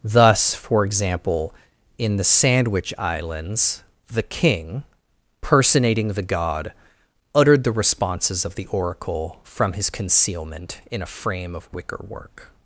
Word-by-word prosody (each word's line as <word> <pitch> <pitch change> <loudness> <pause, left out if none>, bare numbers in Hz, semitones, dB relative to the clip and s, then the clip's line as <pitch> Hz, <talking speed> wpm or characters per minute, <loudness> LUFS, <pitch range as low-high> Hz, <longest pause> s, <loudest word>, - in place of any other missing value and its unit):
Thus, 110 -1 +5
for 110 -2 0
example, 90 -5 -3 0.5
in 110 -4 -2
the 100 - -2
Sandwich 120 -4 +4
Islands, 85 +3 -2 0.3
the - - -2
king, 80 - -2 0.6
personating 120 -7 +3
the 105 - -5
god, 85 -2 -4 0.6
uttered 145 -2 +6
the 120 - 0
responses 95 -3 0
of 100 -1 -9
the 95 - -9
oracle 90 -3 -6
from - - -3
his 100 0 -2
concealment 90 -4 0
in - - -7
a - - -11
frame 90 -1 -7
of 80 - -15
wicker - - -11
work. - - -18
100 Hz, 130 wpm, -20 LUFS, 90-115 Hz, 0.6 s, uttered